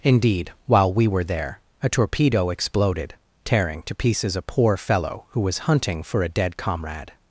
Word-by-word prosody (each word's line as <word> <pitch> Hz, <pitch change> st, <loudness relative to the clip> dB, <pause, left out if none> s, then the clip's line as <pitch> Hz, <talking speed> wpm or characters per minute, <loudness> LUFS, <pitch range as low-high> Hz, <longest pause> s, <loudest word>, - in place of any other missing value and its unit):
Indeed, 120 Hz, -9 st, +3 dB
while 95 Hz, -1 st, +5 dB
we 115 Hz, +4 st, +3 dB
were 95 Hz, -4 st, 0 dB
there, 85 Hz, -, -5 dB, 0.2 s
a -, -, +2 dB
torpedo 115 Hz, -12 st, +2 dB
exploded, 95 Hz, +2 st, -1 dB, 0.3 s
tearing -, -, 0 dB
to -, -, -8 dB
pieces 105 Hz, -4 st, 0 dB
a 95 Hz, -, -3 dB
poor 110 Hz, -4 st, +2 dB
fellow -, -, -2 dB
who -, -, -2 dB
was 95 Hz, -1 st, -1 dB
hunting 125 Hz, -, +1 dB
for 95 Hz, -, -1 dB
a 85 Hz, -, -3 dB
dead 85 Hz, +1 st, -2 dB
comrade. 80 Hz, -6 st, -6 dB
95 Hz, 175 wpm, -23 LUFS, 90-115 Hz, 0.3 s, while